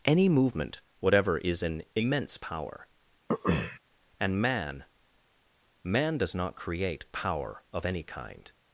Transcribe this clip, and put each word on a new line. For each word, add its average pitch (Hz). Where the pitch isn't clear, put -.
Any 180
movement 131
whatever 95
is 87
an 80
immense 120
power, -
and 98
man 85
man 143
does 95
not 90
create 87
power 73
of 92
any 92
kind. 50